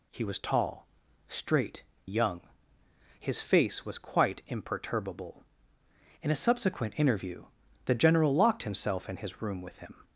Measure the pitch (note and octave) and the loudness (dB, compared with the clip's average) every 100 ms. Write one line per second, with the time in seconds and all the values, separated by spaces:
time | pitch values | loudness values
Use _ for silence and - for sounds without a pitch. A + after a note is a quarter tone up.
0 | _ - G#2 G2 - C3+ A2 - _ _ | _ -6 -4 -4 0 0 0 -6 _ _
1 | _ _ _ - - D3+ A2 - _ _ | _ _ _ -12 0 2 0 -8 _ _
2 | - G#2+ A2 F2 - _ _ _ _ _ | -4 0 0 -2 -14 _ _ _ _ _
3 | _ _ - B2 - F3+ A2 - G#2+ G#2 | _ _ -6 -6 2 4 4 0 -2 -6
4 | - F3+ A#2 F#2+ - A#2 - G2 - A2+ | -2 2 2 0 -6 -8 -4 -8 -4 -4
5 | G2 F#2 F2 - _ _ _ _ _ _ | -4 -8 -12 -12 _ _ _ _ _ _
6 | _ - D3 D3 - B3 G3 - A2 - | _ -6 -2 0 2 2 0 -2 -4 2
7 | D3 G#2 F#2+ F2+ - _ _ _ - A#2 | 2 2 -2 -8 -14 _ _ _ -2 4
8 | D#3+ E3 D#3 C#3 A3+ A3 - G2+ - F#2+ | 6 6 4 4 4 2 -4 -2 -2 -2
9 | - G2 F#2 - A2 F#2+ F2+ - - - | -6 -8 -8 -6 -6 -6 -10 -14 -18 -18
10 | - | -20